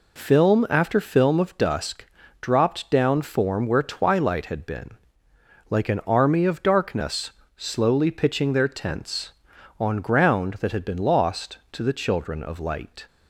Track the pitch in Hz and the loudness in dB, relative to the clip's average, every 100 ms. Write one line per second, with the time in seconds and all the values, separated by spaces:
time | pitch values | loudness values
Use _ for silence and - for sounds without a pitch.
0 | _ - - 143 175 214 240 151 170 214 | _ -20 2 4 6 4 2 0 0 -2
1 | - 135 131 160 180 - 95 73 - - | 2 2 4 2 -2 -2 -2 -2 -6 -14
2 | - _ - _ - 127 160 - - 135 | -20 _ -20 _ 0 2 2 -2 0 2
3 | 127 143 147 - 95 98 117 123 147 - | 4 0 -2 0 0 0 0 0 0 -2
4 | - 190 127 85 - 78 78 67 - - | 0 2 0 -2 -4 -8 -8 -10 -10 -20
5 | _ _ _ _ _ _ _ 110 107 101 | _ _ _ _ _ _ _ -2 0 -2
6 | - 113 139 165 180 165 196 196 - 110 | 2 4 4 2 0 0 2 0 0 -6
7 | 76 - - _ _ _ - - 113 135 | -4 -6 -10 _ _ _ -8 0 2 2
8 | 160 160 147 - 139 131 135 - - 76 | 0 0 -2 0 0 0 -2 -4 -8 -8
9 | - - - _ _ - - _ 107 107 | -8 -10 -12 _ _ -20 -20 _ -2 -2
10 | 92 120 175 104 92 92 104 107 92 87 | 0 4 4 4 -2 -4 -4 -4 -4 -2
11 | 107 160 87 - - - _ - 117 139 | 0 2 0 -2 -14 -18 _ -6 -4 -4
12 | - 90 80 80 73 82 80 76 58 - | -2 -2 -2 -8 -8 -8 -6 -6 -10 -18
13 | - _ | -20 _